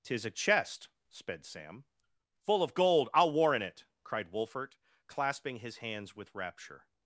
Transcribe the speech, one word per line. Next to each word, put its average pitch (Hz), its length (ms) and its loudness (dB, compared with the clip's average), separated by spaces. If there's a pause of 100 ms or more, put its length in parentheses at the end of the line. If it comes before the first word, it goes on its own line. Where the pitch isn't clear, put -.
'Tis 113 220 -4
a 110 60 -4
chest," - 580 0 (200)
sped 82 360 -10
Sam. 87 400 -16 (560)
"Full 214 220 2
of 156 100 -2
gold, 170 400 4
I'll 160 180 6
warrant 147 320 4
it!" - 220 -10 (180)
cried 104 280 -6
Wolfert, 113 460 -6 (300)
clasping 139 500 -4
his 113 200 -12
hands 107 380 -10
with 104 180 -16
rapture. 87 540 -10 (180)